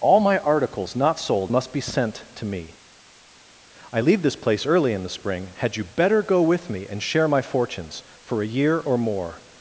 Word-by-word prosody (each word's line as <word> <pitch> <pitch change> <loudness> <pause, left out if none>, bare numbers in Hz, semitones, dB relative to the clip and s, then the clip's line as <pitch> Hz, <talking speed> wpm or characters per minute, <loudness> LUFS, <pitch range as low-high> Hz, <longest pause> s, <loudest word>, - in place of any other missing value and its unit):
All 200 - +7
my 200 -2 +4
articles 145 -11 -1
not 155 +5 +2
sold 115 -10 -1
must 130 +2 0
be 145 - -2
sent 125 -4 -3
to - - -9
me. 85 -5 -8 1.1
I 115 - 0
leave 175 - +4
this 140 -4 +1
place 105 +3 0
early 150 -7 +3
in 95 -2 -5
the 90 - -8
spring; 95 0 -6
had 120 -2 -2
you 110 - -4
better 200 - +3
go 185 -3 +3
with 170 -2 +2
me 100 -2 -7
and 105 +1 -8
share 160 +10 +2
my 140 -3 +3
fortunes, 120 - -4 0.2
for 105 - -3
a 105 - -3
year 145 +8 +2
or 130 -5 0
more? 95 -8 -4
125 Hz, 205 wpm, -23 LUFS, 100-160 Hz, 1.1 s, All